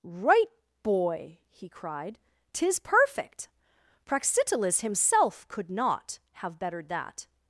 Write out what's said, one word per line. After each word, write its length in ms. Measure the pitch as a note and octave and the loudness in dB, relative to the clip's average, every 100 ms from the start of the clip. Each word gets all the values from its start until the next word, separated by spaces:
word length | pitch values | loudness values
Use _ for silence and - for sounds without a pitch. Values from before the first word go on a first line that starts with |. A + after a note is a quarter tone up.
"Right, 460 | F3+ F3 A#3+ A4 A4 _ _ _ | -14 -2 4 4 4 _ _ _
boy!" 580 | A3 G3 F3 E3 C#3+ E3+ _ | 0 0 0 -4 -10 -20 _
he 200 | _ F3+ | _ -18
cried. 500 | - E3+ D3 E3 A#3 _ _ _ | -12 -10 -8 -10 -14 _ _ _
"'Tis 280 | - F4 F4+ | -2 0 0
perfect; 680 | - A4 C#5 - - - - _ _ _ _ _ - | 2 4 4 0 -10 -14 -18 _ _ _ _ _ -4
Praxiteles 760 | C#4 - - C#5+ B3+ F#3+ F3 | -2 0 0 2 0 0 0
himself 680 | A3 G3+ - A4 F4+ - - | -2 0 2 4 4 0 -12
could 220 | - F3 | -10 -8
not 500 | F#3+ B3 C3+ - - _ | -2 -2 -2 -6 -16 _
have 260 | - F#3 E3 | -12 -10 -6
bettered 280 | F3+ E3+ D3+ | -8 -6 -6
that!" 360 | E3+ - - - _ | -8 -8 -14 -20 _